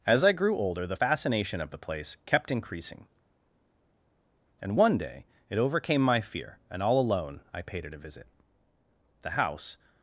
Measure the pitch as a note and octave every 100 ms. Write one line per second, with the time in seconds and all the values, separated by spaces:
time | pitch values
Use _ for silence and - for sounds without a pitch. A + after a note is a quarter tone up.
0 | - A#2+ F#3+ F3+ G3+ G#3+ G2 F2 F2+ F#2
1 | B2+ D3+ D3 A2 G2 F#2 D2+ D2+ - D#2
2 | D2+ - - C#3+ - B2 - F2 - -
3 | - _ _ _ _ _ _ _ _ _
4 | _ _ _ _ _ _ F#2+ G#2 A3+ B2+
5 | D2 B1+ - _ _ G2+ C3 D#3+ - C#3+
6 | C3 A#2+ G#2 E2+ - - _ F#2 G2+ C3
7 | A#2+ F#2+ D2 C#2 _ E2+ - F2+ D#2 D2+
8 | D2+ - - _ _ _ _ _ _ _
9 | _ _ D#2+ F2 G2 D2+ - - _ _